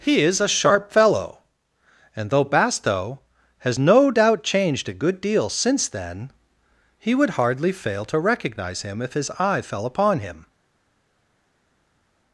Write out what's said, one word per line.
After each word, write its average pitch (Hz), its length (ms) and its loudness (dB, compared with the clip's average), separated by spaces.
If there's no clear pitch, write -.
He 277 220 2
is 185 180 2
a 208 60 0
sharp 202 440 2
fellow, 175 520 2
and 107 160 -6
though 143 120 4
Bastow 139 760 0
has 123 180 -2
no 214 340 6
doubt 220 340 2
changed 185 440 -2
a 104 60 -10
good 170 260 -2
deal 190 300 -2
since - 400 -2
then, 95 420 -10
he 226 160 -2
would 262 180 2
hardly 131 420 0
fail 104 320 -6
to 156 120 -2
recognize 135 600 -4
him 104 220 -8
if 127 100 -8
his 147 200 -4
eye 185 280 -2
fell 104 240 -8
upon 196 360 0
him. 82 260 -14